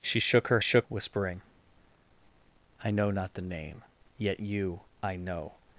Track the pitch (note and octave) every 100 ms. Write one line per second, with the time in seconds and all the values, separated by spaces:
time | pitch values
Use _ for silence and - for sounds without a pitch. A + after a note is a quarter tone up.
0 | - B2 - A#2+ - A#2 - B2 - G#2
1 | - G2+ F#2+ F2+ - _ _ _ _ _
2 | _ _ _ _ _ _ _ _ A2+ G#2
3 | G#2 G2 F#2 - F2+ E2+ D#2 F#2 - _
4 | _ - G#2 F#2+ G2+ G2+ F#2+ E2+ - _
5 | G2+ F#2 F2+ F2 D#2 - -